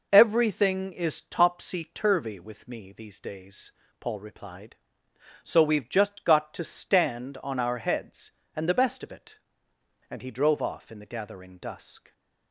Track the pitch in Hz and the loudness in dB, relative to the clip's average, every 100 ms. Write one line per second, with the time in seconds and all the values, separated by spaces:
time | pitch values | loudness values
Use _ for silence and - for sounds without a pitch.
0 | _ 202 233 220 233 - 196 190 190 175 | _ 8 8 4 0 2 2 2 -6 -2
1 | 170 - _ - 175 175 - 180 160 - | -2 -2 _ 2 2 2 -6 -6 -8 -2
2 | 214 185 113 98 95 107 - 117 95 95 | 2 2 0 -8 -12 -14 -10 -10 -10 -14
3 | 110 - 110 98 95 - - _ _ _ | -12 -8 -8 -10 -8 -6 -6 _ _ _
4 | 123 107 104 - 98 90 107 _ _ _ | -8 -6 -10 -12 -12 -12 -16 _ _ _
5 | _ _ - - - 170 151 151 120 185 | _ _ -20 -12 2 4 4 2 2 2
6 | 202 - - 151 - - 160 - - 185 | 2 0 4 4 2 -6 -4 -2 2 2
7 | 156 120 131 139 139 131 123 123 180 135 | 2 -4 -10 -10 -6 -2 -2 -2 -2 -4
8 | 92 - - _ _ - 165 180 254 - | -4 -12 -12 _ _ -4 0 2 2 0
9 | - 90 - - _ _ _ _ _ _ | -4 -12 -18 -20 _ _ _ _ _ _
10 | _ 127 127 120 151 147 120 80 - 107 | _ -10 -8 0 0 2 -2 -6 -14 -16
11 | 104 117 104 98 92 92 120 95 - - | -10 -8 -8 -12 -14 -12 -10 -10 -12 -12
12 | _ _ _ _ _ | _ _ _ _ _